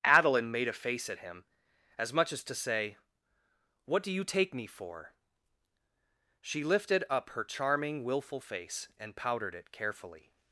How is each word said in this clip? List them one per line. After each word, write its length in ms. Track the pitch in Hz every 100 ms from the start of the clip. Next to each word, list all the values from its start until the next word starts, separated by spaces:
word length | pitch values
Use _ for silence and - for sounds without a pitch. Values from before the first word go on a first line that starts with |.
Adeline 480 | 143 151 160 127 117
made 160 | 117 120
a 60 |
face 360 | 107 123 123 -
at 100 | 95
him, 260 | 92 90 _ _ _ _ _ -
as 160 | 117
much 180 | 147 170
as 120 | 139
to 100 | -
say, 440 | 160 127 110 104 104 _ _ _ _ _ _ _ _ -
"What 180 | 185
do 80 | 190
you 120 | 190
take 300 | 190 196 190
me 120 | 127 107
for?" 480 | - 90 85 - _ _ _ _ _ _ _ _ _ _ _ _ _
She 220 | - 151
lifted 400 | 151 202 - 190 185
up 200 | 131 -
her 140 | 120
charming, 600 | 107 - 139 147 147 151
wilful 360 | 120 135 - 135
face 520 | - 95 87 - - _
and 180 | 110 -
powdered 400 | 123 120 101 87
it 160 | -
carefully. 640 | - 107 - 90 80 _ _ _